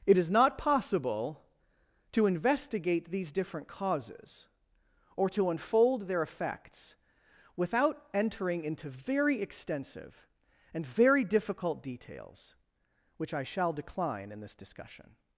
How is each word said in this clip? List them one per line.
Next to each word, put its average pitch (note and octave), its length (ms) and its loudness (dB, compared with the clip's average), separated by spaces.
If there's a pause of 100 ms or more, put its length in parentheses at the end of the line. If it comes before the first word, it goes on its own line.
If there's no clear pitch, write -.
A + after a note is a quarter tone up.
It G3 120 8
is E3+ 140 2
not B3+ 260 6
possible D3+ 840 0 (680)
to A3 140 4
investigate F3+ 840 0
these F3+ 220 -6
different E3+ 360 -6
causes, - 800 -6 (680)
or F#3+ 140 2
to F#3+ 200 2
unfold A3+ 540 4
their F3+ 200 0
effects, - 720 -8 (640)
without B3 560 0
entering F#3+ 500 0
into D3 260 -6
very C4+ 520 0
extensive - 840 -8 (460)
and E3 140 -6
very B3 380 6
difficult F3 580 0
details, E2+ 720 -14 (600)
which D#3+ 160 -6
I C#3+ 100 -2
shall E3+ 300 -2
decline C3+ 580 -6
in G#2+ 100 -12
this G2+ 140 -12
discussion. - 600 -18 (220)